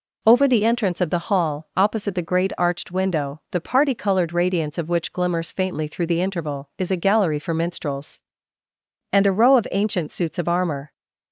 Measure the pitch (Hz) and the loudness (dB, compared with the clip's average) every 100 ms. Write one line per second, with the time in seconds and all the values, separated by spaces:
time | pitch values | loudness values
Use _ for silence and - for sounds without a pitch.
0 | _ _ 220 240 277 233 214 233 196 175 | _ _ 4 4 4 4 2 2 -2 0
1 | 165 170 - 196 160 147 - - 208 220 | -2 -2 0 0 0 -4 -6 0 0 0
2 | 202 180 165 180 190 - 175 175 - 180 | -4 -4 0 0 0 0 -2 -2 -4 -2
3 | 190 160 143 147 _ 175 - 254 294 233 | 0 0 -2 -8 _ -6 0 0 2 0
4 | 214 190 165 170 180 170 151 - 160 175 | 0 2 2 0 2 0 -2 -4 -2 -2
5 | - - 180 170 160 - 185 147 151 - | -2 -2 0 0 -2 -2 -2 -2 -6 -4
6 | 170 170 190 185 151 143 143 - 180 180 | 0 0 0 -2 -4 -6 -10 -8 -4 0
7 | 190 214 180 151 - 160 170 - 151 139 | 2 2 2 -2 -2 -2 -2 -4 -4 -6
8 | 139 - _ _ _ _ _ _ _ _ | -8 -14 _ _ _ _ _ _ _ _
9 | _ 196 196 190 247 269 190 196 208 185 | _ 2 2 4 4 4 2 -2 0 -2
10 | 156 - 165 - 170 175 180 139 143 _ | -4 -2 -2 -2 -2 0 0 -2 -8 _
11 | _ _ _ | _ _ _